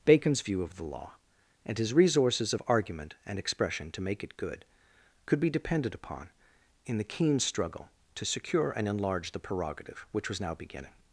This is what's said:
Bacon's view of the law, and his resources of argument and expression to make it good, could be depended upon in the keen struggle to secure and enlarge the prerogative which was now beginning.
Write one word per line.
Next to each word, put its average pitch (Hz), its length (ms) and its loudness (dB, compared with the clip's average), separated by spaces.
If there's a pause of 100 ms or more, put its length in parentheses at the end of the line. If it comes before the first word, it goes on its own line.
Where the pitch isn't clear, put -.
Bacon's 151 380 6
view 92 220 -2
of 80 140 -10
the 87 60 -10
law, 71 300 -10 (500)
and 113 140 -6
his 113 160 0
resources 139 600 6
of 107 160 -2
argument 92 460 0 (120)
and 101 100 -4
expression 87 540 -2
to - 100 -10
make 95 220 -4
it - 140 -12
good, - 280 -8 (600)
could 147 140 2
be 165 100 2
depended 147 420 -2
upon - 380 -12 (560)
in 113 120 -2
the 104 60 -2
keen 147 360 2
struggle - 480 -2 (260)
to 107 100 -8
secure - 460 0
and 107 160 -2
enlarge 98 460 -2
the 92 80 -8
prerogative - 720 -6
which 107 160 -2
was 95 120 -4
now 85 140 -2
beginning. - 380 -14 (200)